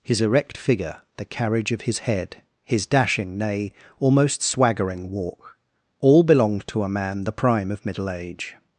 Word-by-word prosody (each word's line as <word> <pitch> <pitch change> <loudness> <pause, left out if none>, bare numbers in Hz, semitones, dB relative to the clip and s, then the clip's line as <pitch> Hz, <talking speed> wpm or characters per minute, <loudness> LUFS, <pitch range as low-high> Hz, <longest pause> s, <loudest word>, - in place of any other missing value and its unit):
His 120 -3 0
erect 120 +6 +1
figure, - - -2 0.2
the - - -9
carriage 115 -2 -2
of 115 - -4
his 115 -3 -2
head, - - -4 0.2
his - - -1
dashing, 95 -3 +1
nay, 105 -1 -4 0.3
almost 140 +1 +3
swaggering 95 -7 0
walk, 95 -3 -9 0.4
all 140 +5 +8
belonged 115 - +3
to 110 - -2
a 100 - -3
man 100 0 -4
the 110 - -4
prime 110 -3 0
of 105 - -8
middle 95 -1 -5
age. 90 -1 -9
105 Hz, 165 wpm, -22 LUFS, 95-120 Hz, 0.4 s, all